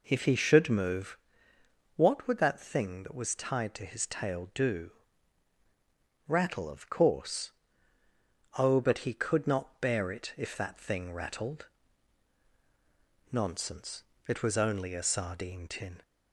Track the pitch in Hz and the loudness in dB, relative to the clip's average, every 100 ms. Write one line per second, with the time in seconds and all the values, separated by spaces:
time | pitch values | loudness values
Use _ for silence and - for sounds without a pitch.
0 | - 135 - 127 - 151 160 107 92 92 | 0 0 2 2 8 8 8 0 2 -2
1 | 98 - _ _ _ _ _ _ _ - | -6 -14 _ _ _ _ _ _ _ 4
2 | 165 185 - 240 147 - - 147 98 92 | 4 4 -2 2 2 2 -4 -2 -2 -6
3 | 95 127 117 - - 131 110 - 98 110 | -10 -6 -6 -6 -2 -2 -2 -6 -12 -8
4 | - - 107 87 92 - 135 90 85 - | -8 -4 -4 -4 -6 0 0 0 -8 -18
5 | _ _ _ _ _ _ _ _ _ _ | _ _ _ _ _ _ _ _ _ _
6 | _ _ - 165 175 - 78 71 - - | _ _ -2 0 0 -4 -8 -10 -12 4
7 | 165 69 - - - _ _ _ _ _ | 4 4 -6 -10 -10 _ _ _ _ _
8 | _ _ _ _ _ - 131 135 127 - | _ _ _ _ _ 2 4 4 4 2
9 | 135 113 - 160 143 135 - _ 131 117 | -2 -4 0 2 2 0 -2 _ 0 0
10 | 92 98 - - 110 - 95 - - 95 | -2 -6 -12 -8 -8 -4 -6 -6 -6 -4
11 | 90 85 85 - 113 151 - _ _ _ | -4 -8 -8 -6 -8 -8 -16 _ _ _
12 | _ _ _ _ _ _ _ _ _ _ | _ _ _ _ _ _ _ _ _ _
13 | _ _ _ 123 98 82 - 76 - - | _ _ _ -2 -2 -2 -8 -10 -14 -16
14 | _ _ - 120 117 107 110 101 92 90 | _ _ -6 -2 0 2 2 0 -4 -4
15 | - - 90 90 90 92 85 - 95 90 | -2 -2 -4 -6 -8 -8 -10 -10 -10 -12
16 | _ _ _ | _ _ _